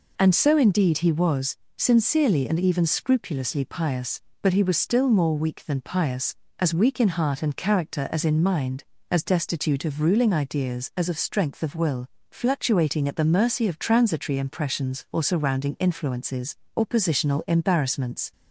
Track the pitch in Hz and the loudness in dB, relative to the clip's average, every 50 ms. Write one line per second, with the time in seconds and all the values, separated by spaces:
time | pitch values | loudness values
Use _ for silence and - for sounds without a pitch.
0 | _ _ _ - 196 190 175 - - 285 311 311 269 214 180 214 196 175 156 - | _ _ _ 2 4 4 4 4 4 4 4 6 4 4 4 4 2 2 2 2
1 | 170 170 156 156 180 170 147 135 135 - - _ - - _ - - - 240 233 | 0 0 2 2 0 0 0 -2 -2 -6 -10 _ -20 -20 _ -4 0 2 2 2
2 | - - - 320 302 240 180 143 131 123 165 165 185 185 170 175 170 156 - - | 2 2 0 2 2 4 2 2 2 0 0 2 2 2 2 2 0 0 0 -4
3 | - - 262 247 - - 151 135 131 - - 143 135 _ - - 170 151 131 127 | 0 0 0 0 0 -4 -6 -4 -4 -4 -4 -4 -4 _ -4 -4 -2 -2 -2 -2
4 | 127 - - - _ - - _ - 190 175 202 196 180 180 - - - 240 247 | -4 -6 -10 -12 _ -20 -20 _ 0 2 2 4 2 2 0 -2 -2 0 0 0
5 | 269 269 226 190 170 160 156 147 156 160 - - - - 143 135 _ - - 185 | 2 2 2 2 2 0 0 0 -2 -4 -4 -6 -6 -4 -4 -4 _ -4 -2 0
6 | 165 135 127 131 - - - - - - _ - 185 170 170 160 208 269 - - | 0 0 -2 -4 -6 -8 -10 -12 -20 -20 _ -4 -2 -2 2 2 2 0 2 2
7 | 240 190 156 170 160 147 139 - 156 147 143 - - 190 214 190 156 - - 143 | 0 0 2 0 0 0 0 -2 -2 -4 -4 -2 0 0 0 0 0 -2 -4 -6
8 | 139 - - - - 160 151 156 170 190 190 156 131 127 131 135 - _ - - | -4 -2 -2 -2 0 0 2 2 2 2 0 0 -2 -2 -4 -6 -10 _ -20 -20
9 | - _ 180 170 - - 185 170 - - 175 151 - 156 143 139 - 156 139 147 | -8 _ -4 -4 0 0 0 0 0 -4 -6 -4 0 -2 -2 0 -2 -4 -2 0
10 | 151 165 196 233 247 220 185 156 143 - - 147 135 127 123 123 123 - _ - | 2 2 4 4 2 2 2 0 -2 -2 -2 -2 -2 -2 -4 -6 -8 -6 _ -4
11 | 170 175 170 - - - - 208 175 143 - - 165 143 - 165 165 156 135 123 | -2 -2 -2 -4 -6 -4 -2 -2 -2 -2 -2 -4 -6 -4 -2 -2 -2 0 0 -2
12 | 123 - - - - _ - - - 240 277 _ - - 220 180 160 147 - 156 | -6 -10 -14 -20 -20 _ -10 -4 -2 -2 -2 _ 0 0 2 2 2 2 0 0
13 | 143 143 139 - 156 160 170 185 226 240 - - 233 202 160 _ - - 226 240 | -2 0 0 2 2 4 4 4 2 0 0 0 -2 -2 -2 _ -2 2 2 4
14 | 247 208 165 147 - - 139 135 139 139 - - 156 135 - - 135 131 131 - | 4 2 0 -4 -2 -2 -2 -2 -2 -4 -4 -4 -4 -4 -2 -2 -4 -4 -4 -6
15 | - _ - 170 151 - 185 160 147 139 135 135 135 143 - _ 185 180 165 - | -10 _ -4 -2 -2 0 0 0 0 0 0 0 -2 -4 -2 _ -2 -2 0 0
16 | - 135 127 123 127 - 131 127 123 - - - - - _ - 220 _ - 226 | -4 -4 -4 -4 -6 -6 -6 -6 -6 -8 -12 -16 -20 -8 _ -4 -2 _ 0 0
17 | - 175 151 - - 143 139 143 - - 170 165 160 196 180 160 139 131 - - | 0 0 -2 0 0 0 0 -2 0 0 0 2 2 2 0 2 0 -2 -2 -4
18 | 131 120 117 - - - _ _ _ _ | -4 -4 -6 -8 -10 -12 _ _ _ _